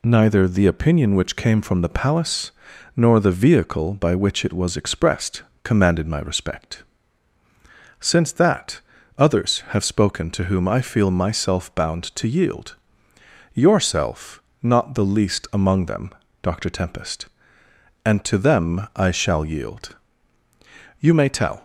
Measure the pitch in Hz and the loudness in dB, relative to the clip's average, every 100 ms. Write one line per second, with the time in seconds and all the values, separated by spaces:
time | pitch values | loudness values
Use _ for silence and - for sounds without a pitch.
0 | 117 117 110 104 92 90 98 - 151 170 | 4 4 4 4 2 4 2 4 2 2
1 | 117 98 92 - 117 107 - 92 87 - | 2 2 0 -2 0 0 0 -2 -2 -2
2 | 131 160 160 - - _ - - - - | -2 -2 -4 -6 -10 _ -20 -20 -12 2
3 | 117 113 101 90 127 151 82 80 80 98 | 4 6 4 4 4 4 2 -4 -6 -2
4 | 85 90 98 - - 87 90 - - - | 0 0 0 -2 -6 -4 -4 -4 -8 0
5 | - - - - - _ - 107 90 82 | 0 0 -8 -14 -20 _ -2 2 4 2
6 | 78 76 73 - - - _ - _ _ | -4 -8 -6 -8 -8 -14 _ -20 _ _
7 | _ _ _ _ _ _ _ - - _ | _ _ _ _ _ _ _ -20 -20 _
8 | - 170 160 - 175 - - - _ _ | -2 0 0 0 0 0 -10 -18 _ _
9 | _ - 147 110 - - - 104 - - | _ 0 2 2 0 -4 -2 -4 -2 0
10 | 104 - 82 - 87 95 92 123 123 110 | 0 0 -8 -6 -2 0 0 0 -2 0
11 | 98 90 92 107 - 92 - - 80 82 | 2 2 0 -2 -2 -2 -4 -4 -4 -4
12 | - - 113 156 185 - - - _ _ | -10 -6 -4 -2 -2 -4 -16 -20 _ _
13 | _ _ _ - _ - 156 208 - 80 | _ _ _ -20 _ 2 4 4 0 -2
14 | 62 - - - _ _ 120 120 - 123 | -4 -8 -18 -20 _ _ 2 2 0 -2
15 | 98 104 98 - - 101 95 95 87 50 | 0 2 0 -2 -6 0 2 2 -2 -6
16 | 90 - _ _ 90 85 87 - 90 - | -10 -16 _ _ -6 -6 -8 -6 -8 -8
17 | - - - _ _ _ _ _ _ _ | -14 -14 -16 _ _ _ _ _ _ _
18 | 110 104 - 101 127 131 85 87 101 - | -2 0 0 0 2 2 0 -4 -6 -2
19 | 92 85 - 80 78 78 55 53 - - | -2 0 -2 -2 -2 -6 -8 -14 -20 -20
20 | _ _ _ _ _ _ _ - - _ | _ _ _ _ _ _ _ -20 -20 _
21 | 147 160 139 - 92 - | 2 4 2 -2 -6 -4